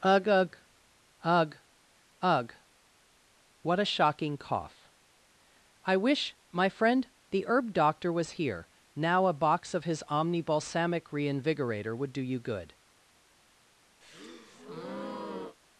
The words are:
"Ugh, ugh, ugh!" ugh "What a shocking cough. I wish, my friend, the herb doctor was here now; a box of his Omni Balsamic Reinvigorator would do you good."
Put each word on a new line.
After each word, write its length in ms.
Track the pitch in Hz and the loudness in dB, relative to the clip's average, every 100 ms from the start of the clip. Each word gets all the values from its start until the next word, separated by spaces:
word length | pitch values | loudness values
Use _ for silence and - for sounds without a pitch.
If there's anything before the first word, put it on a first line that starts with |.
"Ugh, 240 | 190 196 202 | 6 4 6
ugh, 300 | 196 180 - _ _ _ _ _ _ | 4 4 -4 _ _ _ _ _ _
ugh!" 340 | 165 175 156 - _ _ _ _ _ _ | 2 4 2 -4 _ _ _ _ _ _
ugh 320 | 185 151 120 - _ _ _ _ _ _ _ _ _ _ | 0 2 0 -14 _ _ _ _ _ _ _ _ _ _
"What 180 | 156 180 | -2 0
a 60 | |
shocking 500 | 208 - 151 - 151 | 0 2 2 2 -6
cough. 540 | 143 - 110 80 - _ _ _ _ _ _ _ _ _ _ | -6 -4 -4 -4 -18 _ _ _ _ _ _ _ _ _ _
I 100 | - | 0
wish, 400 | 190 233 285 - - _ | 2 4 2 -2 -10 _
my 200 | 175 190 | 0 0
friend, 380 | - 226 254 - _ _ | 2 2 2 -2 _ _
the 160 | 196 - | -4 2
herb 240 | 247 233 | 0 0
doctor 400 | 185 151 156 180 | 2 2 2 -2
was 200 | 170 165 | -2 -2
here 360 | - 147 87 - _ _ | -2 -4 -4 -12 _ _
now; 320 | - 160 185 190 | -4 2 4 2
a 60 | |
box 420 | 147 156 175 - | 2 2 2 -2
of 80 | 180 | -4
his 200 | 165 156 - | -2 -4 -2
Omni 340 | 147 165 170 | -2 0 -2
Balsamic 680 | 165 151 - 170 170 170 - | 0 -2 -2 -2 -2 -2 -4
Reinvigorator 840 | 147 143 139 139 147 123 107 104 | -4 -2 -2 -2 -2 -2 -4 -6
would 180 | 117 139 | -6 -6
do 80 | 135 | -6
you 180 | 127 127 | -4 -6
good." 340 | 120 101 82 _ _ _ _ _ _ _ _ _ _ _ _ _ - - - - - - - 156 175 - 67 - - - 92 - _ | -4 -8 -8 _ _ _ _ _ _ _ _ _ _ _ _ _ -20 -20 -20 -20 -20 -20 -16 -14 -12 -10 -10 -10 -10 -10 -12 -16 _